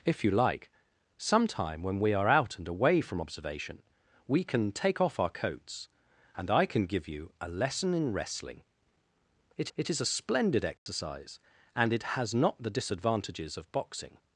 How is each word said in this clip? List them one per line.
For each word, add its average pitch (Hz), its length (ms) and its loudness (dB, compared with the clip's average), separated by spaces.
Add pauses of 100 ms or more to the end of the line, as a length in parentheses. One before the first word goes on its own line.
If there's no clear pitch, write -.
If - 180 2
you 104 80 6
like; 98 400 2 (460)
sometime 90 680 0
when 95 160 0
we 107 140 4
are 101 140 2
out 131 300 4
and 85 100 -8
away 127 340 2
from 87 200 -4
observation 76 640 -8 (460)
we 160 160 2
can 107 260 2
take 190 300 0
off 180 180 2
our 90 100 2
coats, - 600 -6 (480)
and 90 140 -4
I 156 160 4
can 107 180 2
give 87 240 -4
you 78 320 -10
a 85 80 -6
lesson 135 460 -2
in 151 180 0
wrestling; 73 480 -6 (960)
it - 200 -4
it - 140 -2
is 156 120 -2
a 123 40 0
splendid 208 600 2
exercise, 76 760 -8 (360)
and 117 180 4
it 117 100 0
has 120 300 -2
not 139 260 4
the 113 120 -4
disadvantages 98 840 -2
of 78 140 -14
boxing." - 460 -8 (180)